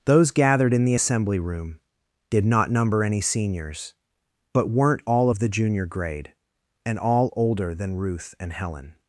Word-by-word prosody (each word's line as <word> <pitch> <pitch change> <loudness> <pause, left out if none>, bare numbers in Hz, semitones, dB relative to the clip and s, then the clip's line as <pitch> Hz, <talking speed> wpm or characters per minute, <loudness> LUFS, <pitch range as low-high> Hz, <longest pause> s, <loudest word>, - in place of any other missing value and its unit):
Those 150 +2 +6
gathered 135 -3 +4
in 120 0 +3
the 125 0 +3
assembly 110 -5 +1
room 85 -2 -8 0.5
did 105 -2 +1
not 110 0 +3
number 115 -2 +1
any 105 -1 -1
Seniors, 90 -7 -3 0.6
but 105 - +1
weren't 140 +5 +2
all 120 +1 +3
of 115 -4 0
the 115 0 0
Junior 105 -2 -1
grade, 85 -5 -8 0.5
and 110 -2 -3
all 120 +2 +2
older 110 -7 -1
than 95 +2 -7
Ruth 90 -3 -7
and 90 -2 -9
Helen. 80 -5 -10
105 Hz, 165 wpm, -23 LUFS, 90-120 Hz, 0.6 s, Those